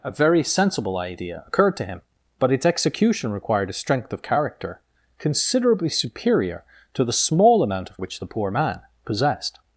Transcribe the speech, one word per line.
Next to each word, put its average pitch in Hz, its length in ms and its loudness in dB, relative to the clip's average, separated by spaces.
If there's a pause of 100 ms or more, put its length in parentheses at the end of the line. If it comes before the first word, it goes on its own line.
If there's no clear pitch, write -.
A 131 80 -8
very 160 320 4
sensible 120 540 0
idea 90 480 -6
occurred 190 320 2
to 110 80 -6
him, 92 160 -12 (380)
but 127 120 2
its 135 140 0
execution 170 680 0
required 101 380 -2
a 101 40 -10
strength - 380 -4
of - 120 -8
character - 580 -4 (380)
considerably 185 680 0
superior 113 760 -2 (320)
to 131 100 2
the 117 80 -4
small 202 480 4
amount 95 300 -2
of - 80 -20
which - 240 -8
the 101 60 -8
poor 101 260 -4
man 113 300 -2 (220)
possessed. 117 540 -2 (180)